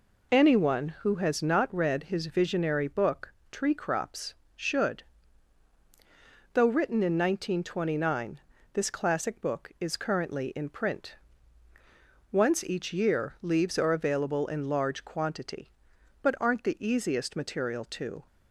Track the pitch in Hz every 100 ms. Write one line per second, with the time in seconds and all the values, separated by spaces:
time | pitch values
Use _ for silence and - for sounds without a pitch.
0 | _ _ _ 254 302 233 147 127 147 -
1 | 208 202 175 147 156 175 262 180 160 135
2 | - 180 160 180 180 185 165 147 143 -
3 | 196 139 - _ _ - 277 294 - 113
4 | 65 - - - _ - - 277 165 -
5 | - _ _ _ _ _ _ _ _ _
6 | _ - - - _ - 240 247 320 226
7 | 185 165 180 196 - 180 180 180 160 151
8 | 160 131 117 143 _ _ - - 196 -
9 | 185 165 - - 160 113 - - 170 -
10 | - 190 170 143 135 - 147 - 214 131
11 | - - - _ _ - - - - -
12 | - _ _ 196 233 330 - 180 - 170
13 | 220 139 113 - 175 165 185 - 160 165
14 | 151 143 139 143 147 151 139 143 135 135
15 | - 160 156 156 - - - _ _ _
16 | - _ 277 262 233 247 - - 208 247
17 | - 127 - 160 139 160 123 120 117 -
18 | 123 - - _ _